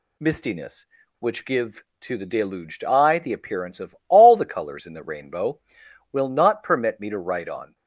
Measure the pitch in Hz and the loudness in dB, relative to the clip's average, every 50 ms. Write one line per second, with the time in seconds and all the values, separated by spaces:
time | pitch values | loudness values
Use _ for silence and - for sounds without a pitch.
0 | _ _ _ _ 151 156 151 - - 127 95 82 69 60 - - - _ _ _ | _ _ _ _ -2 -2 -2 -2 -6 -8 -8 -8 -10 -14 -16 -18 -20 _ _ _
1 | _ _ _ _ 120 120 113 - - - 135 123 120 113 - - _ _ _ _ | _ _ _ _ -6 -6 -6 -6 -8 -4 -4 -2 -4 -4 -10 -20 _ _ _ _
2 | - - 127 101 98 90 117 110 104 98 95 90 82 80 - - - - 127 135 | -10 -10 -8 -8 -8 -4 -2 -2 -2 -4 -6 -10 -12 -14 -14 -10 -4 0 2 4
3 | 143 151 160 170 165 135 104 - - - 107 92 90 90 92 - 95 90 - _ | 4 4 2 0 -4 -6 -8 -8 -8 -8 -8 -8 -8 -8 -10 -14 -14 -14 -16 _
4 | _ _ 180 202 226 240 233 202 165 - - 92 80 71 71 71 - 87 80 80 | _ _ 8 10 10 10 10 6 0 -6 -6 -8 -8 -8 -12 -14 -14 -14 -14 -14
5 | 71 80 78 73 71 69 73 87 98 123 147 _ _ _ _ - - - - _ | -10 -10 -10 -10 -12 -12 -6 -4 -4 -4 -4 _ _ _ _ -20 -20 -20 -20 _
6 | _ _ - 139 135 131 131 143 170 202 208 208 - - - 131 113 113 - _ | _ _ -4 -4 -4 -2 0 2 2 2 2 0 -2 -2 -2 0 0 -4 -4 _
7 | 104 104 104 101 87 90 90 87 82 80 73 65 67 71 _ _ _ | -10 -8 -8 -6 -4 -4 -4 -4 -6 -8 -10 -12 -12 _ _ _ _